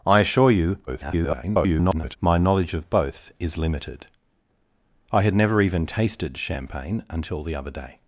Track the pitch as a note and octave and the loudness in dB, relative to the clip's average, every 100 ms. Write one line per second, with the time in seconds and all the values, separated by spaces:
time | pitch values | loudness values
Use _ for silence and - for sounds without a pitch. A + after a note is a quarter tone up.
0 | - G#2 G2+ - C3 G2+ E2+ G2 - B1+ | 4 4 4 4 4 4 2 -2 -8 -10
1 | C#2+ E2+ E2 - F2+ G#2 F2+ D#2+ F2+ E2 | -4 -2 -2 -2 0 0 2 2 2 0
2 | D2+ - F2 E2+ F#2 G2 F2 E2 - G#2 | -4 -2 0 4 4 2 0 -6 0 0
3 | C#2+ - - _ E2+ D#2 D#2+ D#2 - B1 | 0 -8 -20 _ -6 -2 -2 -2 -6 -14
4 | - _ _ _ _ _ _ _ _ _ | -20 _ _ _ _ _ _ _ _ _
5 | _ G#2+ G#2 G2 G#2+ G#2+ G2 F2 D#2+ - | _ 2 2 4 4 4 2 2 -2 -2
6 | A2 - D2+ C2 - C#2 C2 C2+ C#2 A2 | -2 -2 -8 -8 -8 -8 -8 -10 -6 -8
7 | - E2 D#2+ D2+ D#2 D2+ C#2 C#2+ C2 - | -6 -8 -6 -6 -6 -6 -8 -12 -14 -18